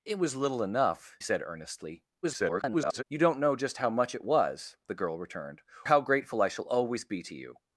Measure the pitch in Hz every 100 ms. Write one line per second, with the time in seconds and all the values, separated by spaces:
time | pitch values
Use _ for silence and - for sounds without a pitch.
0 | - 202 165 131 139 127 98 117 120 82
1 | - - - 95 - 82 78 - 82 82
2 | _ _ 170 - 160 170 131 160 - -
3 | - 147 170 135 147 135 135 - 123 113
4 | 120 117 104 151 78 69 - _ - 92
5 | 90 82 87 - 71 76 _ - - 147
6 | 135 139 131 113 98 - - 123 120 120
7 | - 95 - 69 64 60 _